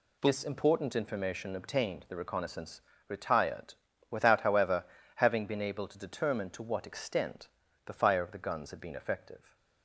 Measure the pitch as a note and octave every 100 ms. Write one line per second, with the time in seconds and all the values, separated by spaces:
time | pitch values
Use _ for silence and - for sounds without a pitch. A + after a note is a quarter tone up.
0 | _ _ C#3 C3+ - - D3+ E3 C#3+ A#2+
1 | G#2 G#2 F#2+ F2+ G2+ F#2+ - C#3 A2 D#2+
2 | - F2 F2 F#2+ F2 - D#2+ - _ _
3 | _ G2+ - A#2+ F2 G#1+ - - _ _
4 | _ A2 A#2 G#2+ A2 G2+ F#2 F2+ - -
5 | - - A#2+ A2+ G#2 G#2 G2+ G2+ G2 G2+
6 | F#2+ - D3+ A#2+ F#2 - A2+ G#2+ - -
7 | - E3 E2 - - _ _ _ - -
8 | G#2+ F#2 F2 F#2+ F#2+ D#2+ D2 F#2 F2 C#2
9 | - G2 - - _ _ _ _